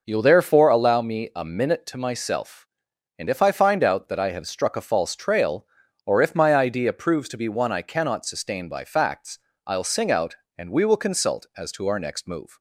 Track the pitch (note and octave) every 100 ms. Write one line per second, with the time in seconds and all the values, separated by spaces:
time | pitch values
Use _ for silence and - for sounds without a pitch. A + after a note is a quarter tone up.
0 | - G#2+ B2 F3 - D3+ D3+ A#2 A#2+ A#2+
1 | A#2 A2 A2 - D#2+ F2 C#3 E3 - C3
2 | B2+ A#2+ - D#2+ - - _ _ _ _
3 | _ _ E2+ C3 G3+ - G3 G3+ G#2+ F#2+
4 | - F#2 G2 F2 D2+ - B2 A2+ - G#2
5 | E2+ - - G#3 F2 F2+ _ _ _ _
6 | - G2+ D3 E3 D#3 C#3+ B2+ B2 A#2+ -
7 | - D#3+ B2+ A2+ A2+ G#2+ B2 F#2 - D#3+
8 | D#3 A2 - - - F#2+ E2+ C#2 C2+ D#3
9 | A#2+ - - - _ _ - F#2+ F#2 -
10 | A3 F#2+ E2 - _ - F2 B2+ G#3+ G#3+
11 | G#3+ F3+ - B1+ - - E2 - G2 G2+
12 | D2+ - - E2+ G1+ -